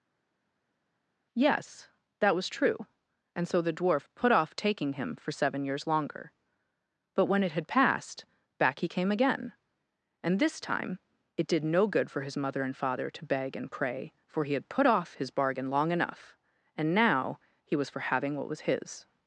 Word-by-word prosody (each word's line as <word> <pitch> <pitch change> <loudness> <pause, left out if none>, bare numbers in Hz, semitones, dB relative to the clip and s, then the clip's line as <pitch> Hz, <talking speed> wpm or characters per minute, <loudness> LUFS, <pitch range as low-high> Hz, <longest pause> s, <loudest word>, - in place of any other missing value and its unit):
Yes, 270 +4 +1 0.3
that - - +6
was - - -1
true, 455 -1 0 0.5
and 175 0 -2
so 180 -1 +2
the 165 -1 -1
dwarf 175 -5 +1
put 245 -1 +4
off 160 -9 +4
taking 200 -10 0
him 135 - -5
for 155 - -7
seven 140 -1 -1
years 140 +2 -4
longer. 155 -2 -2 0.8
But 190 -1 +4
when 195 +1 +3
it 180 - -1
had 165 0 -4
passed, 265 +2 +2 0.3
back - - +3
he 175 - -1
came 185 +4 0
again, 250 +2 +1 0.7
and 180 +3 +2
this 315 +1 +2
time 185 -2 -3 0.4
it 170 - 0
did 165 -4 +2
no 175 +6 +4
good 200 - +1
for 145 - -4
his 140 0 -8
mother 135 -1 -2
and 130 0 -4
father 130 -2 -2
to 160 - -12
beg 135 -2 -2
and - - -7
pray, - - -4
for 155 - -2
he 145 0 -3
had 135 - -3
put 275 +1 +4
off 200 -7 +3
his 135 -3 -5
bargain 135 0 -1
long 145 +5 +2
enough, 175 -1 -2 0.4
and 155 +2 +1
now 220 - +4 0.3
he 165 - -1
was 140 -4 -2
for - - -8
having 140 +3 0
what 135 - -5
was 155 - -7
his. - - -3
160 Hz, 185 wpm, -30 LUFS, 140-195 Hz, 0.8 s, that